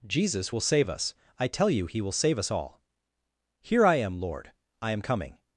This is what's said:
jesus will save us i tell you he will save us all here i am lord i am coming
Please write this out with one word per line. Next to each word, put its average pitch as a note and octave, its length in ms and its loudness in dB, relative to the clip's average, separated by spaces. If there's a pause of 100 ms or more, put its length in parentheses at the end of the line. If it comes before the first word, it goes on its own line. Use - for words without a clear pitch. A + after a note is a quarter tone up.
jesus G#2+ 480 -2
will A2+ 100 -2
save C#3+ 280 2
us - 240 -6 (260)
i B2+ 80 0
tell G3+ 220 0
you G2+ 180 0
he A2 140 -4
will G2 100 -4
save D3+ 280 0
us - 120 -4
all E2+ 300 -6 (800)
here A3+ 240 4
i F3 100 6
am F#2+ 260 -2
lord E2+ 300 -6 (300)
i A2+ 100 -4
am G#2+ 100 -2
coming G2 380 -4 (180)